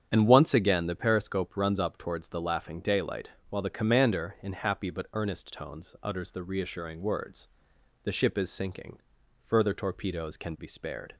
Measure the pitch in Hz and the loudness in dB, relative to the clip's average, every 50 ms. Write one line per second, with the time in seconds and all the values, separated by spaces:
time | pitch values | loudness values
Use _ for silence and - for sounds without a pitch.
0 | _ _ - 110 107 110 123 135 156 - - 120 95 98 92 87 85 85 87 - | _ _ 4 4 8 10 10 10 10 8 4 4 4 4 2 2 0 -2 -4 -2
1 | - 113 110 107 - - - 95 90 - - 98 101 101 98 95 90 82 - _ | 0 2 2 2 0 -2 -2 -2 -2 -2 -2 0 0 2 2 0 0 -2 -4 _
2 | - 87 85 85 85 - - 85 85 85 82 78 - - 80 85 - 107 101 98 | -6 -6 -6 -6 -6 -8 -8 -4 -2 -2 -2 -4 -4 -8 -12 -6 -2 0 0 0
3 | 82 - - 55 - - - - _ - - 101 92 95 - - 113 107 117 127 | 0 -2 -6 -8 -10 -12 -18 -20 _ -6 -4 -2 -2 -2 -2 0 2 4 6 6
4 | 135 120 95 85 80 87 - - - 101 92 - - 104 98 - - 92 82 90 | 6 4 2 0 -4 -6 -10 -10 -8 -8 -8 -2 -2 -2 -2 -2 -4 -6 -6 -6
5 | - - - 107 107 101 92 - - - - - 76 73 71 80 87 - - - | -10 -4 -4 -2 -2 -2 -4 -6 -10 -14 -12 -12 -12 -10 -10 -12 -14 -16 -18 -8
6 | - 104 95 92 90 - - 92 87 90 95 95 90 - - 87 85 82 82 80 | -8 -6 -4 -4 -6 -6 -8 -8 -6 -4 -2 -2 -2 -4 -6 -8 -8 -8 -8 -4
7 | 90 107 98 - - - - - - _ _ _ _ _ _ _ _ _ _ _ | -2 -2 -2 -2 -4 -10 -14 -16 -18 _ _ _ _ _ _ _ _ _ _ _
8 | _ 104 95 - - 113 - 101 95 - - - 98 95 92 - - - - - | _ -4 0 2 2 2 2 0 -4 -2 -4 -6 -6 -6 -6 -10 -14 -14 -16 -18
9 | _ _ _ _ _ _ _ _ _ - 113 113 107 101 95 - - 98 90 - | _ _ _ _ _ _ _ _ _ 2 2 2 4 2 0 -2 -4 -6 -4 -4
10 | - 95 85 85 80 78 78 - - 85 80 - 82 - - - - 78 67 53 | -6 -4 -4 -4 -6 -6 -8 -8 -8 -8 -8 -8 -10 -12 -12 -10 -8 -8 -8 -8
11 | - - - | -10 -12 -16